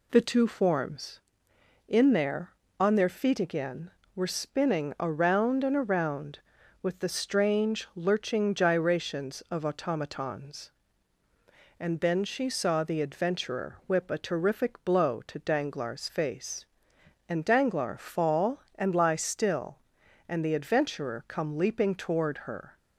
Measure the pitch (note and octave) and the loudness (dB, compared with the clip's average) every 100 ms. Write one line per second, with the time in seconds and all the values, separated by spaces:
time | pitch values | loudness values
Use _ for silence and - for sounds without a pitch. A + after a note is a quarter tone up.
0 | _ A#3+ A#3 A#3+ A#3 - F#3 D3 B2 D3 | _ 4 4 2 0 2 2 2 -2 -10
1 | - - _ _ _ _ _ _ _ G#3+ | -14 -18 _ _ _ _ _ _ _ 4
2 | C#4 G3 C#3 C#3 F3 _ _ _ G3+ G#3+ | 6 4 2 -2 -8 _ _ _ 2 4
3 | F3+ - C4 C4+ F3 D#3+ C3+ B2+ E3+ _ | 2 2 0 2 -2 -2 -6 -8 -14 _
4 | _ F#3+ F#3 - - - C#4+ F3 D3 - | _ -6 -4 -4 -4 0 2 2 -2 -4
5 | E3+ D3+ F3 G3 A3+ C4 C4+ C#4+ A3 F#3 | -4 2 4 4 2 0 0 0 0 0
6 | D#3+ C#3+ D3 - _ _ _ _ F#3+ - | 0 -4 -8 -16 _ _ _ _ -6 -4
7 | F3+ - - G3+ G#3 G#3 G#3+ A3 - - | -4 -4 0 2 2 2 0 -2 -8 -4
8 | E3+ G#3+ - A3 G#3 G3 F3 E3 E3 F3 | 0 0 0 0 0 2 4 4 2 0
9 | - C#3+ C3+ - - E3+ D3+ D3 - D#3+ | -2 -6 -8 -12 -8 -4 -4 -6 -6 -4
10 | D3 - C3+ G#2 C#3 - - _ _ _ | -6 -6 -8 -8 -14 -16 -18 _ _ _
11 | _ _ _ _ _ _ - _ E3+ E3 | _ _ _ _ _ _ -20 _ -6 0
12 | E3+ F3+ G3+ - C4 - F#3 D#3+ D#3+ D#3+ | 0 0 -2 -4 -4 -2 0 0 0 -2
13 | C#3+ - F3 F#3 - B2 D2 - - F#3 | -2 -2 -2 -2 -4 -6 -8 -12 -2 -2
14 | - D#3 - E3+ F#3 G#3+ A#3+ - - F3+ | 0 -8 -4 0 0 0 -4 -4 0 2
15 | D3+ A2+ - D3+ - D3+ C#3+ C#3 A#2 C3+ | 2 0 -10 -8 0 0 0 -6 -8 -8
16 | - - D3 A2+ - - - _ _ _ | -6 -2 -4 -4 -10 -12 -14 _ _ _
17 | - _ - E3+ D#3+ B3 C#4 E3 A#2 B2+ | -20 _ -6 -4 4 4 4 0 -4 -6
18 | - - E3 D#3 G#3 C#4+ _ - F#3+ F3 | -6 0 2 4 2 -2 _ -2 0 4
19 | E3 D#3+ - - G#3+ D3+ - - _ _ | 2 2 -4 -2 0 0 -4 -16 _ _
20 | _ _ - E3+ D#3+ D3+ C#3+ A#3 D4 - | _ _ -6 -2 0 -2 2 2 2 -4
21 | C3+ A2+ - - D#3 D3+ G3 A3 G3+ F#3 | -6 -6 -8 -6 -4 0 0 2 0 0
22 | - E3 D#3 C#3+ - A2 - _ _ | -2 0 0 -4 -10 -10 -12 _ _